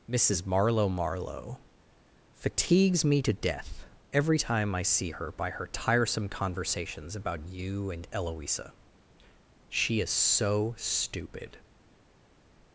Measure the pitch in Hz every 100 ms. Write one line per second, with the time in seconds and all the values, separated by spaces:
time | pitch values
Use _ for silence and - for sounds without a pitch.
0 | - 120 - 90 92 95 110 113 101 92
1 | 80 90 78 69 64 127 - _ _ _
2 | _ - _ - - - - 180 190 175
3 | 147 147 131 101 92 71 - - - -
4 | - 143 156 156 - 113 104 92 92 -
5 | 92 - 80 - 87 - 87 - - 120
6 | 117 - 101 - 98 87 - 95 85 -
7 | 85 104 87 85 82 92 92 101 98 85
8 | 85 104 85 80 73 - - - - -
9 | _ - - - _ - - - - 113
10 | 87 - - - 104 104 110 110 - -
11 | - 90 82 - 90 - - - _ _
12 | _ _ _ _ _ - -